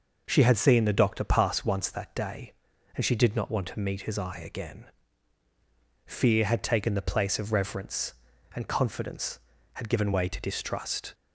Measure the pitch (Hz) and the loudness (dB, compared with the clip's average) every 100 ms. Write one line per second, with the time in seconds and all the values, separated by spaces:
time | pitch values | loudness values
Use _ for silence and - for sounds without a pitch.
0 | _ _ - - 123 120 - 120 107 104 | _ _ 0 4 6 6 6 6 4 4
1 | 101 - 107 - 95 - 110 98 - - | 2 2 0 2 2 0 -2 -2 -2 -8
2 | 98 - 98 104 123 _ _ _ _ - | -8 -6 -6 -8 -14 _ _ _ _ -4
3 | - 110 120 110 - 107 90 - 98 98 | 0 4 4 2 -2 -2 -4 -4 -4 -2
4 | - 104 92 87 82 - 80 - - _ | -4 -4 -6 -8 -10 -8 -10 -12 -18 _
5 | _ _ _ _ _ _ _ _ _ _ | _ _ _ _ _ _ _ _ _ _
6 | - - 127 110 104 113 - 110 107 101 | -16 0 4 4 2 0 2 0 2 0
7 | - 113 98 - 104 107 95 98 - - | 0 0 0 -2 0 0 0 -6 -6 -6
8 | - - _ _ _ 127 - - 120 - | -8 -10 _ _ _ -8 -4 0 0 0
9 | 98 87 - - _ _ _ - 113 107 | -8 -6 -10 -10 _ _ _ -12 -2 0
10 | 104 95 90 - 101 - - - - - | 2 2 0 -2 -6 -6 -6 -6 -4 -8
11 | - - _ | -8 -18 _